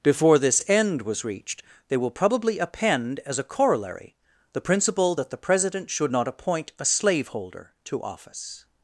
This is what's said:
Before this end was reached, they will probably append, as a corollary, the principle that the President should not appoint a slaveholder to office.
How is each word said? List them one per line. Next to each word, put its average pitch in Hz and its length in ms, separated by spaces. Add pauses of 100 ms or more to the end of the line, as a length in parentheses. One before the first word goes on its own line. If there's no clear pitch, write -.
Before 151 360
this 127 280
end 196 360
was 104 200
reached, - 380 (280)
they 135 80
will 120 140
probably 220 460
append, 139 680
as 135 120
a 135 60
corollary, 104 720 (380)
the - 80
principle 185 540
that 139 160
the 127 80
President 190 520
should 139 240
not 123 160
appoint 160 520
a 139 60
slaveholder 127 840 (140)
to - 180
office. - 640 (180)